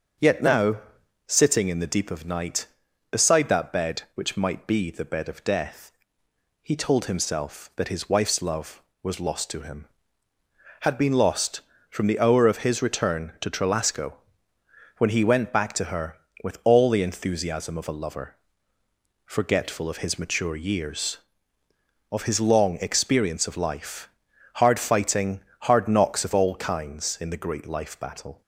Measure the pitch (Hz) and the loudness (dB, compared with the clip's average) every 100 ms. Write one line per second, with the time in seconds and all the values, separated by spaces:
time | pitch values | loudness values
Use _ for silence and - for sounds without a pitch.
0 | _ _ 151 - 135 127 104 107 - _ | _ _ 2 4 2 4 2 0 -10 _
1 | _ _ - - 147 - 95 85 85 104 | _ _ -2 4 4 4 0 -2 0 -2
2 | 95 85 80 87 87 - - _ _ _ | -2 -8 -6 -6 -4 -6 -10 _ _ _
3 | _ 113 - 160 143 95 - 92 82 82 | _ 0 4 4 4 0 0 -2 -2 -4
4 | - - 92 - 95 - - 110 85 - | -10 -8 -6 -2 -2 -2 -2 -2 -2 -6
5 | 78 80 78 - - 98 78 - - _ | -6 -6 -6 -6 -2 -2 -2 -12 -20 _
6 | _ _ _ _ _ _ - 151 - 131 | _ _ _ _ _ _ -6 -4 2 0
7 | - 90 - 80 73 - - - 87 87 | 2 -4 -2 -4 -4 -12 -14 -6 -4 -6
8 | - 101 107 - 87 80 76 - _ _ | 0 0 2 -2 -2 -6 -8 -18 _ _
9 | 92 90 87 80 - 82 76 76 78 _ | -8 -4 -4 -4 -8 -8 -10 -14 -16 _
10 | _ _ _ _ _ _ - - 156 127 | _ _ _ _ _ _ -20 -4 -4 0
11 | 143 131 98 - - - _ _ _ - | 2 4 4 2 -6 -6 _ _ _ -2
12 | 104 107 117 123 117 104 123 117 123 - | 0 4 6 6 6 4 -2 0 -2 0
13 | 101 82 82 - 92 - 95 107 - - | 0 -2 -6 -8 -8 -2 0 0 -2 -4
14 | 73 - _ _ _ _ _ - - _ | -10 -12 _ _ _ _ _ -20 -20 _
15 | 107 113 107 127 110 107 104 - 110 87 | 0 2 4 2 2 -2 -2 -4 -4 -4
16 | 80 - _ - 95 - 117 120 127 107 | -6 -12 _ -10 -10 0 6 6 6 2
17 | 90 - 95 85 85 80 - 82 - 76 | 0 -2 -4 -4 -4 -6 -6 -8 -8 -8
18 | 76 71 67 _ _ _ _ _ _ _ | -8 -8 -12 _ _ _ _ _ _ _
19 | _ _ _ - 101 98 - - 80 80 | _ _ _ -4 2 0 0 -8 -6 -6
20 | 85 - 82 - 90 78 90 98 76 73 | -6 -6 -4 -4 -4 -6 -4 -4 -4 -6
21 | - - _ _ _ _ _ _ _ _ | -8 -8 _ _ _ _ _ _ _ _
22 | _ 107 - 110 110 110 101 85 92 - | _ -4 -2 0 4 6 4 0 -2 -2
23 | - 131 95 82 - 90 85 73 - - | 2 2 0 -2 -4 -2 -4 -4 -10 -14
24 | - _ _ _ - - 120 120 - 110 | -18 _ _ _ -18 2 4 4 2 2
25 | 104 104 98 98 _ _ - 120 104 107 | 2 0 -2 -4 _ _ 4 4 6 4
26 | 98 - 95 101 92 92 - 85 76 76 | 4 2 0 2 2 0 -4 -4 -6 -8
27 | - - 82 85 85 76 73 78 78 - | -8 -6 -6 -6 -6 -6 -6 -8 -8 -10
28 | 67 - 71 69 | -10 -10 -16 -16